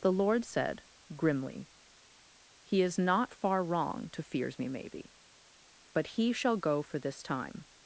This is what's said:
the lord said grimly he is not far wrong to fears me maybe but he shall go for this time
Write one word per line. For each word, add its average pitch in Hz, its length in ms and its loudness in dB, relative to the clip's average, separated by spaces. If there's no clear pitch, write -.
the 190 100 6
lord 202 320 4
said - 400 -2
grimly 139 540 0
he 190 200 2
is 180 160 2
not 185 360 2
far 190 300 0
wrong 170 480 -2
to - 100 -8
fears 131 380 -4
me 127 80 -4
maybe - 460 -10
but 156 140 0
he 233 260 2
shall 233 240 2
go 151 240 2
for 147 180 -6
this 139 240 -6
time - 420 -6